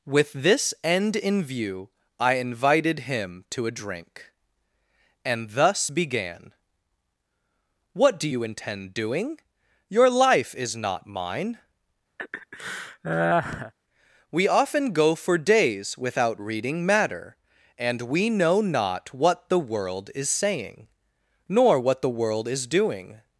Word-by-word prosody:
With 145 Hz, +1 st, +2 dB
this 140 Hz, -, +3 dB
end 190 Hz, +7 st, +2 dB
in 200 Hz, -2 st, 0 dB
view, 105 Hz, -, -7 dB, 0.3 s
I 125 Hz, +1 st, +4 dB
invited 140 Hz, +6 st, +1 dB
him 105 Hz, -8 st, -6 dB
to 125 Hz, -4 st, -4 dB
a -, -, -3 dB
drink, 100 Hz, -7 st, -12 dB, 0.9 s
and 115 Hz, -4 st, -3 dB
thus 170 Hz, -, +3 dB
began: 130 Hz, -, -4 dB, 1.4 s
"What 275 Hz, +2 st, +5 dB
do 150 Hz, -, -3 dB
you 125 Hz, -5 st, -3 dB
intend 105 Hz, -3 st, -8 dB
doing? 165 Hz, -, -4 dB, 0.5 s
Your 245 Hz, +5 st, +6 dB
life 260 Hz, +1 st, +4 dB
is 120 Hz, -3 st, -5 dB
not 110 Hz, -2 st, -5 dB
mine. 105 Hz, -, -6 dB, 2.7 s
We 180 Hz, +6 st, +3 dB
often 280 Hz, -4 st, +2 dB
go 155 Hz, +1 st, +4 dB
for 175 Hz, +2 st, 0 dB
days 155 Hz, -, +2 dB
without 115 Hz, -3 st, -1 dB
reading 125 Hz, +11 st, -5 dB
matter, 205 Hz, +1 st, +1 dB, 0.4 s
and 120 Hz, 0 st, -2 dB
we 160 Hz, -, 0 dB
know 190 Hz, -1 st, +3 dB
not 135 Hz, -, -2 dB
what 175 Hz, +5 st, +1 dB
the 180 Hz, -1 st, +3 dB
world 100 Hz, -, -6 dB
is 135 Hz, 0 st, -2 dB
saying; 205 Hz, 0 st, -2 dB, 0.6 s
nor 230 Hz, -, +5 dB
what 130 Hz, +1 st, 0 dB
the 125 Hz, -3 st, -2 dB
world 110 Hz, 0 st, -2 dB
is 130 Hz, +1 st, -3 dB
doing. 110 Hz, -, -1 dB
135 Hz, 120 wpm, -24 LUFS, 110-185 Hz, 2.7 s, Your